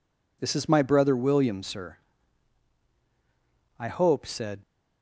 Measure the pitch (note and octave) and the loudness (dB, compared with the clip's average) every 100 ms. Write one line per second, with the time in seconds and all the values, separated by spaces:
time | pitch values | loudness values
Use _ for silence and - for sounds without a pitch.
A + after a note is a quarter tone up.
0 | _ _ _ _ B2 D3+ - D#3 B2+ C#3+ | _ _ _ _ -6 -6 0 2 4 4
1 | C#3 B2+ C3 C#3+ C3 G2 F#2 G#2+ F2 - | 4 2 2 2 0 -2 -10 -12 -12 -16
2 | _ _ _ _ _ _ _ _ _ _ | _ _ _ _ _ _ _ _ _ _
3 | _ _ _ _ _ _ _ _ A#2 - | _ _ _ _ _ _ _ _ -10 0
4 | F3+ C#3 - - G#2+ G2+ _ _ _ _ | 2 2 -2 -8 -8 -10 _ _ _ _